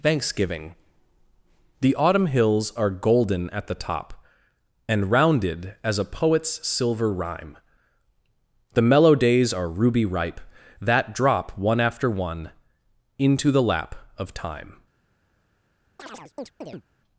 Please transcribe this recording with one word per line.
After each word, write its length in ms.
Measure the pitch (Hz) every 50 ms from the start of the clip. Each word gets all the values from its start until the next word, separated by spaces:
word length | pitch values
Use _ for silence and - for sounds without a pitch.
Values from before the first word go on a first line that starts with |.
THANKSGIVING. 720 | - 147 160 143 - - - - 98 85 87 80 78 80 82 _ _ _ _ _ _ _ _ _ _ _ _ _ _ _ _ _ _ _ _ _
The 120 | 127 131 131
Autumn 320 | - 147 170 190 196 190
hills 460 | 160 131 123 113 110 107 107 107 - -
are 140 | 120 107 101
golden 600 | 95 92 - 110 117 123 117 98 98 90 87 -
at 160 | - 104 -
the 80 | - 90
top, 500 | - - - 85 78 - - - - _ _ _ _ _ _ _ _ _ _ _ _ _
And 240 | - 110 104 101 95
rounded 640 | 110 127 151 165 160 120 98 87 80 85 90 98 - _ -
as 160 | 110 104 104
a 60 | 95
poet's 640 | - - - 165 160 160 160 160 - - - -
silver 460 | - - - 127 120 117 110 113 107 98
rhyme; 460 | 87 85 85 82 73 78 78 76 - _ _ _ _ _ _ _ _ _ _ _ _ _ _ _ _ _ _ _ _ _ _ _
The 80 | 123
mellow 320 | 117 117 131 147 165 160 151
days 400 | 127 123 120 123 127 127 113 95
are 160 | 92 90 82
ruby 360 | 82 92 113 123 117 120 110
ripe, 360 | 95 90 87 85 87 - - - - - - - - - -
that 340 | 101 113 117 127 - - 104
drop 440 | - 127 143 123 92 - - - 98
One 240 | 95 104 113 117
after 280 | 117 117 - - - 123
one 420 | 107 95 92 85 82 82 80 - - _ _ _ _ _ _ _ _ _ _ _ _ -
into 340 | 139 139 139 135 - 147
the 100 | 131 139
lap 320 | 127 104 87 80 - - - - - - -
of 160 | - 98 -
time. 480 | - - - 85 76 76 - - - - _ _ _ _ _ _ _ _ _ _ _ _ _ _ _ _ _ _ _ _ _ _ _ - - - - - 156 - _ - 247 - _ _ 247 165 - 143 _ _ _ _ _ _ _